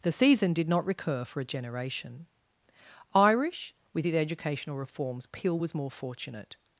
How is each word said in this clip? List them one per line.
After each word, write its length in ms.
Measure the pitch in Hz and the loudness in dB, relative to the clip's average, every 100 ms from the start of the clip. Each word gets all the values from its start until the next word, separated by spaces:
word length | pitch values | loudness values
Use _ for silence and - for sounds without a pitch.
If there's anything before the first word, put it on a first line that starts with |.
The 80 | 175 | -2
season 420 | - 269 262 185 | 4 6 6 4
did 140 | 165 160 | 2 2
not 180 | 175 | 2
recur 380 | - 190 - 131 | 2 -4 -2 -2
for 140 | 123 147 | -4 -6
a 40 | |
generation. 800 | 127 139 120 120 131 - 117 123 170 _ _ _ _ _ - - - | -4 -6 -6 -6 -6 -6 -10 -14 -18 _ _ _ _ _ -20 -20 0
Irish 640 | 196 202 226 311 - - _ _ | 6 6 6 0 -6 -14 _ _
With 120 | 170 | -2
his 100 | 165 | 0
educational 640 | 160 156 165 156 143 - 139 | 2 0 -2 -4 -4 -6 -8
reforms 480 | 135 - 131 123 - | -8 -6 -6 -6 -10
Peel 300 | - 185 170 | -4 -2 0
was 180 | 165 | -2
more 160 | 156 139 | -4 -6
fortunate. 680 | - 131 120 - 113 101 - _ | -6 -10 -8 -12 -12 -14 -20 _